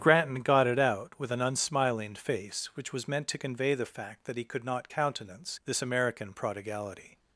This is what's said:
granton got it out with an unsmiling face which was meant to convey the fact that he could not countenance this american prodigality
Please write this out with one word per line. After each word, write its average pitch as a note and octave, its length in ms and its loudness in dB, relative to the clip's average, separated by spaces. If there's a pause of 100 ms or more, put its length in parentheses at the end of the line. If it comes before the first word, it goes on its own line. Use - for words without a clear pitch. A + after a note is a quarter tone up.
granton D#3 400 6
got C3+ 240 6
it B2 140 4
out A#2 400 2
with C3+ 100 -6
an B2 140 0
unsmiling B2+ 720 0
face G#2 580 -4
which - 180 -10
was B2+ 160 -6
meant D3 200 -4
to - 100 -4
convey C3+ 380 0
the B2 120 0
fact G#2+ 380 -12
that A#2+ 140 -6
he A#2+ 80 -4
could A#2+ 180 -6
not B2+ 260 -4
countenance C3 800 -4
this - 160 -2
american B2 540 0
prodigality G#2 840 -6 (200)